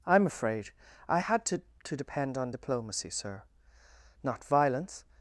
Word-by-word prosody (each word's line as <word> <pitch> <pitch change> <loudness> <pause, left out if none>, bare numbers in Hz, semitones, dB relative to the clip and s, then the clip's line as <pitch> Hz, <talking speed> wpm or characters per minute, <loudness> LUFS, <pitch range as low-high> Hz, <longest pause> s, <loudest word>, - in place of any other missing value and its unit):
"I'm 195 +3 +8
afraid, 110 - -2 0.4
I 170 - +4
had 225 +6 +3
to 180 -2 +1 0.2
to 155 - -5
depend 140 -2 -3
on 130 -1 -3
diplomacy, 120 -6 -3
sir." 100 0 -5 0.8
"Not - - -3
violence 145 +4 +3
140 Hz, 140 wpm, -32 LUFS, 120-175 Hz, 0.8 s, I'm